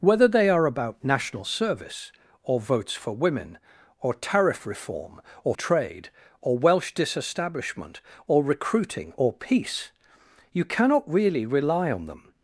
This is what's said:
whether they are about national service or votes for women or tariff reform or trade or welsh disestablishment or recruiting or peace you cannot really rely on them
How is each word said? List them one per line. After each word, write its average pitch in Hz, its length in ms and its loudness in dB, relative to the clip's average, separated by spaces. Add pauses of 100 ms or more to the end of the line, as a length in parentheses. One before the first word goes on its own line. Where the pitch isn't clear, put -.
whether 220 260 6
they 214 220 4
are 170 160 4
about 123 380 -4
national 127 420 -2
service - 640 -6 (300)
or 127 180 0
votes 110 360 -2
for 110 200 -8
women 117 440 -2 (400)
or 123 160 -2
tariff 196 500 0
reform 82 560 -10 (220)
or 120 100 0
trade 123 560 -2 (320)
or 123 180 0
welsh 170 360 4
disestablishment 160 1040 -6 (260)
or 147 160 6
recruiting 143 760 -2
or 123 160 2
peace - 580 -2 (600)
you 175 120 -2
cannot 262 440 2
really 170 380 0
rely 147 460 0
on 85 140 -4
them - 260 -18 (120)